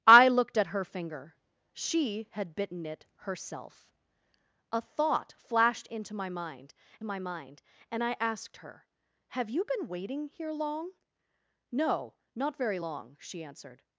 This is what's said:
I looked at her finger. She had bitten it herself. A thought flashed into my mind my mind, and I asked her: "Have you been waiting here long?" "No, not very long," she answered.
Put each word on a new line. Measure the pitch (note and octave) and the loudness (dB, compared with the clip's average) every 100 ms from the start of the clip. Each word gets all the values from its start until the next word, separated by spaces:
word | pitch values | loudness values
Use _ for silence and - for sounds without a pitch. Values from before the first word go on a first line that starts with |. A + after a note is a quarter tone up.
| - | 12
I | A#3 B3+ | 12 12
looked | B3 A#3+ A3 | 6 2 0
at | F#3 | 0
her | G3 | -2
finger. | F#3 F#3 E3 D3 C#3+ _ _ _ _ | -4 -6 -6 -8 -12 _ _ _ _
She | - - E4 C4 G#3 G#3+ | -10 -2 0 0 -4 -6
had | G#3+ F3+ | -6 -6
bitten | D#3 G3+ F3+ | -4 -4 -4
it | D#3+ D#3 - _ | -8 -10 -16 _
herself. | - F#3 - C#3 - - _ _ _ _ _ _ _ _ _ | -8 -8 -8 -12 -12 -20 _ _ _ _ _ _ _ _ _
A | A3+ | -4
thought | - - D#4 F#3+ - - | -2 0 2 2 -2 -20
flashed | - A3+ A#3 A#3 - | -2 4 4 2 -10
into | A3+ G#3 | -10 -8
my | G#3+ F#3 | -6 -6
mind | F3 E3+ C3 C#3 _ _ - | -6 -8 -10 -18 _ _ -12
my | A3 G3 | -8 -6
mind, | F#3 E3+ - D3 _ _ - | -6 -8 -10 -20 _ _ -8
and | A#3 | -2
I | A#3+ - | -2 0
asked | A3+ A3 - - | -2 -4 -12 -16
her: | C#3 - _ _ _ _ _ | -18 -18 _ _ _ _ _
"Have | B3+ G#3+ | -6 -2
you | C4 | -2
been | G#4+ B4+ A#3 | -2 -4 -4
waiting | F3 F#3+ C#4+ D4+ | -6 -6 -6 -8
here | - D#4+ | -8 -8
long?" | D4+ D4+ D4+ F4 - _ _ _ _ _ _ _ | -4 -4 -4 -8 -14 _ _ _ _ _ _ _
"No, | A#3+ D#4 E3 A#2+ _ _ | -2 0 -2 -4 _ _
not | A3 C#4+ | -4 -4
very | - A#3+ F#3 | -2 -2 -2
long," | E3+ D3 A2 C#3+ | -4 -8 -12 -18
she | - F3 | -12 -10
answered. | D#3 - C#3 B2 _ | -12 -14 -18 -20 _